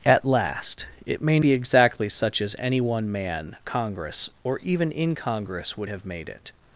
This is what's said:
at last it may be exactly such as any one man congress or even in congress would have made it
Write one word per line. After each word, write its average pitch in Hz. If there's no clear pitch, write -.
at 127
last 113
it -
may 156
be 147
exactly 123
such -
as 101
any 127
one 113
man 85
congress 95
or 127
even 170
in 165
congress 101
would 104
have 98
made 85
it -